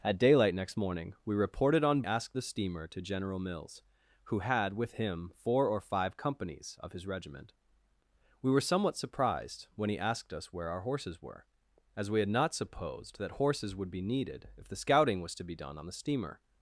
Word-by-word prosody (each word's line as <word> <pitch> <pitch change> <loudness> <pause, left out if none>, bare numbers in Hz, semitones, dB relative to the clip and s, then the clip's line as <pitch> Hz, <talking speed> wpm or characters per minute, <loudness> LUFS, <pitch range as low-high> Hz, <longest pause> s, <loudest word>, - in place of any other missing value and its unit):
At 105 -2 +2
daylight 130 -2 +8
next 95 +2 -5
morning 90 -3 -3
we 105 -2 0
reported 135 +10 +4
on 145 -1 +5
asked 115 +3 -1
the 130 - -2
steamer 90 -9 -4
to 95 - -9
General 95 0 -4
Mills, 90 -5 -8 0.4
who - - -1
had 100 0 +1
with 120 +1 -2
him 90 -5 -4
four 130 +4 +4
or 105 - +1
five 95 0 -1
companies 140 -11 -5
of - - -11
his 90 +1 -11
regiment. 85 -8 -8 0.9
We 130 - +2
were 140 +1 +7
somewhat 180 +1 +3
surprised - - -2
when 105 0 -1
he 105 - -1
asked 115 +2 -2
us - - -9
where 85 -2 -5
our 90 +2 -4
horses 95 - -5
were, - - -14 0.5
as 105 0 -4
we 110 - +3
had 105 -2 +3
not 155 +9 +3
supposed - - -7
that - - -5
horses 140 -9 0
would 95 -2 -5
be 90 -1 -6
needed 125 +7 -3
if - - -20
the - - -9
scouting 140 -10 +5
was 85 - -7
to 90 - -8
be 85 -1 -8
done 75 -1 -11
on 80 - -12
the 90 - -11
steamer. 135 0 -3
100 Hz, 200 wpm, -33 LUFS, 90-130 Hz, 0.9 s, daylight